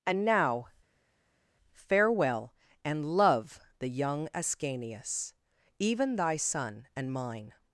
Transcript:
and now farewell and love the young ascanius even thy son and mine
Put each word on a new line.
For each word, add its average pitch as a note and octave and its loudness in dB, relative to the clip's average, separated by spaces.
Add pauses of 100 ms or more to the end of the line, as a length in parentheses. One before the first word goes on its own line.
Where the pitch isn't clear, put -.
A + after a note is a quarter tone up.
and F#3+ 0
now D3+ 2 (1040)
farewell F#3 2 (300)
and D3+ -2
love D#3+ 4 (180)
the B2+ -4
young C#3 -4
ascanius B2 -6 (460)
even A#3 0
thy E3 0
son A#2 -4 (100)
and C3 -4
mine A2+ -8 (180)